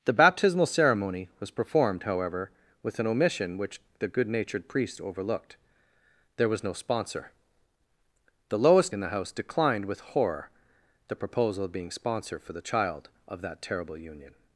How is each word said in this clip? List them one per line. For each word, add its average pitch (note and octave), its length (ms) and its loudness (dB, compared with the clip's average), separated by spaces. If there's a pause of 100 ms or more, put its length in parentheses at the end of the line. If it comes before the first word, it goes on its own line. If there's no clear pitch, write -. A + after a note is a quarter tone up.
The C3 80 4
baptismal F3 520 6
ceremony G2+ 640 2 (100)
was G2+ 120 -10
performed, A2 520 0
however, F#2 460 -2 (320)
with - 180 -6
an A2+ 60 0
omission A2+ 540 0
which G2+ 200 -8 (200)
the G#2+ 80 -2
good A#2 200 0
natured G#2+ 400 -4
priest B2+ 320 -4
overlooked, F#2+ 580 -6 (800)
there A#2 120 2
was G#2+ 140 -2
no F#2+ 100 -4
sponsor, - 600 -4 (1160)
the G#2 80 -2
lowest E3 360 6
in G2+ 80 -4
the F2+ 80 -4
house F#2+ 240 -4
declined A#2 540 0
with G2+ 140 -4
horror F2 500 -2 (580)
the G#2+ 80 -6
proposal G2+ 480 -2
of F2 80 -8
being F2+ 180 -8
sponsor A2 480 -6
for - 140 -14
the E2+ 80 -10
child F#2 480 -2 (180)
of F#2 140 -10
that F2 220 -10
terrible E2 340 -6
union. D#2 400 -16 (180)